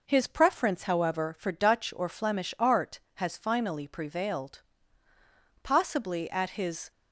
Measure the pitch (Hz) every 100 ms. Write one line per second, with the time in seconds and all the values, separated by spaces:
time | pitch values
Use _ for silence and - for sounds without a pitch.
0 | - 277 - - 330 - 226 180 - 175
1 | 165 160 156 165 202 170 208 233 - -
2 | 175 - 214 202 175 - 240 226 147 -
3 | _ - 175 - 220 240 220 151 143 -
4 | 151 170 208 160 135 - _ _ _ _
5 | _ _ _ _ _ _ - 285 370 285
6 | 196 170 165 185 185 - 180 165 - _
7 | _